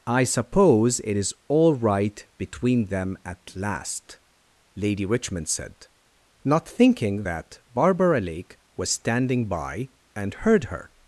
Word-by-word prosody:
I 125 +2 +3
suppose 120 - +4
it 105 -1 -3
is 100 -1 -1
all 160 +2 +5
right 105 -4 -1
between 120 -3 -1
them 95 -1 -5
at 90 +2 -14
last," 95 0 -7 0.6
Lady 100 0 -2
Richmond 95 -7 -3
said, - - -4 0.6
not 155 +4 +2
thinking 115 - +3
that 85 -4 -8 0.2
Barbara 180 -5 +4
Lake 90 -1 -10 0.2
was - - -3
standing 125 0 0
by 100 +8 -6 0.3
and 100 -1 -6
heard 220 -1 +3
her. - - -11
110 Hz, 130 wpm, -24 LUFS, 100-130 Hz, 0.6 s, all